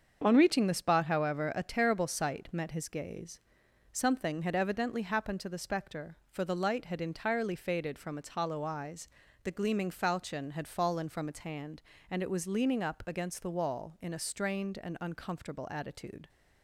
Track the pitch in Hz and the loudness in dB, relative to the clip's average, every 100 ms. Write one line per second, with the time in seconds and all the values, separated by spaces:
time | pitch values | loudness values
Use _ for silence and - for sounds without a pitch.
0 | _ _ 208 240 349 - 196 170 - 165 | _ _ 8 8 8 6 4 2 4 4
1 | 160 160 151 147 151 - - - 233 202 | 6 4 4 2 0 -2 -2 2 4 4
2 | 170 - 151 135 - 170 160 160 - 151 | 2 2 0 -2 -4 -4 -2 -4 -4 -6
3 | 156 - 170 - _ _ _ _ _ - | -6 -8 -12 -14 _ _ _ _ _ 2
4 | 254 254 165 151 170 180 190 208 240 233 | 2 2 0 0 0 2 2 0 -2 -2
5 | 185 220 214 190 185 175 - 196 - 156 | 0 -2 -2 -6 -6 -8 -4 -4 -4 -10
6 | 165 165 _ - 180 180 190 240 - 170 | -10 -14 _ -4 0 2 2 0 -2 -4
7 | 165 160 220 233 220 175 - 175 151 139 | -4 -2 0 2 0 -2 0 0 -2 -6
8 | 165 147 - - 165 156 151 156 143 170 | -8 -8 -6 -2 -2 -2 -2 -4 -6 -10
9 | - - - - - 180 202 214 185 - | -14 -20 -20 -8 -6 0 2 2 0 2
10 | 185 180 - 151 139 151 151 - 175 170 | 2 2 -2 -6 -4 -6 -6 2 2 2
11 | 160 - 151 - 165 151 151 156 - - | -2 -4 -6 -6 -8 -6 -8 -12 -18 -20
12 | - 185 180 185 175 202 262 247 165 160 | -4 -2 0 0 0 2 4 2 0 -2
13 | - 175 180 - 185 170 160 123 - 160 | -4 -4 -4 -4 -4 0 0 -2 -6 -8
14 | 180 160 - - 196 196 196 190 175 165 | -6 -4 -6 -2 0 0 -2 -4 -6 -6
15 | 175 165 - 170 - 143 127 151 143 - | -6 -6 -6 -6 -6 -8 -6 -6 -6 -8
16 | - - 160 _ _ _ | -12 -12 -16 _ _ _